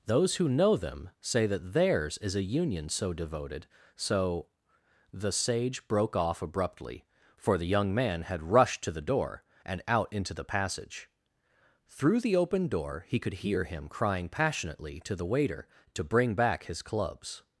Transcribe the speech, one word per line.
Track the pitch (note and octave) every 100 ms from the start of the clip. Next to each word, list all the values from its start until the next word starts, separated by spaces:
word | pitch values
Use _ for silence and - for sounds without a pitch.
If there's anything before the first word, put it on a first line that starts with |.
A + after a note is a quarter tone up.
Those | - A#2+ F3+ -
who | E3
know | B2+ G3+ E3
them | E2 D2+ E2 _
say | - A#2+
that | A2 F#2+ F2+
theirs | C#3 F#3+ A#2+ D2+ -
is | G#2
a | G2
union | F#2+ C3+ F3 F2 D2+
so | - F#2+
devoted, | E2 D#2+ D2+ C#2+ C#2+ - - -
so | - - G2+ F#2 E2+ - _ _ _ _ _ _
"The | G2 G2+
Sage | - - A#2 B2 B2+ _
broke | G#2 G#2+
off | G2 E2+ E2+
abruptly, | E2 F#2 F2+ - B1 A#1+ _ _ _ _
for | - F#2
the | E2+
young | G2+ G2+
man | G#2 B2 E2+
had | E2 F2 D#2+
rushed | A#2 B2 -
to | -
the | D#2
door | D2+ C3 D2 - _ _
and | - F#2 -
out | A#2+ -
into | G#2 F#2+
the | F#2
passage. | - G2+ G2 - - - - _ _ _ _ _ _ _ _
Through | - C#3+ A#3
the | A#3
open | F3+ F3 G3 F3
door | G2 C#2+ C#2+ -
he | A#2+
could | -
hear | F#2 G2 F#2
him | F2+ E2 D2+
crying | - G#2+ F#2+ F2
passionately | - D#3 - E2 - D2+ F#2
to | -
the | F#2
waiter | F2 B2+ C#3 - - - _
to | -
bring | D#2+ A#2 B2
back | G2+ A#2+ F2
his | - E2
clubs. | - G#2+ F#2 - - - _ _